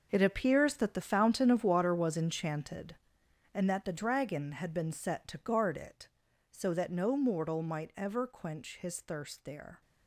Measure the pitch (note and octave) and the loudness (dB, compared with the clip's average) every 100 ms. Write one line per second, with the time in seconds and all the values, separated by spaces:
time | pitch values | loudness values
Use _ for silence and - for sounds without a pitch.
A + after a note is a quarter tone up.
0 | _ G3+ G3 - B3+ C4+ D4 - G#3+ - | _ 4 4 4 4 6 4 2 -2 -2
1 | - G3+ A3 A3+ B3+ A#3+ G#3+ F3 F3 E3+ | 0 4 4 6 4 4 4 4 4 2
2 | E3 D#3+ E3 - D#3+ D3 C#3+ - - - | 0 0 -2 -2 -4 -4 -6 -12 -14 -20
3 | _ _ _ _ _ G3 F#3+ F#3+ G3 E3+ | _ _ _ _ _ -2 0 0 -4 -4
4 | A3 C4 B3 D#3+ C#3+ C#3+ F3 E3 D#3+ D#3 | -2 0 0 -4 -6 -6 -6 -4 -4 -4
5 | - D#3+ - - - A3+ G3+ C#3+ - _ | -4 -4 -8 -12 0 2 2 -2 -10 _
6 | - _ _ _ _ - F#3+ E3+ F3 F3+ | -20 _ _ _ _ -4 -2 0 -2 0
7 | G3+ C#4 B3+ F3 D#3+ D#3+ E3 D#3+ D#3+ - | 0 2 2 0 -2 -2 -2 -4 -6 -6
8 | G3 A3+ B3 - E3+ D#3 - - F3+ - | -4 -4 -4 -8 -10 -8 -12 -10 -10 -10
9 | - D#3 D3 - - D3 - F3 _ _ | -8 -8 -8 -12 -14 -14 -14 -20 _ _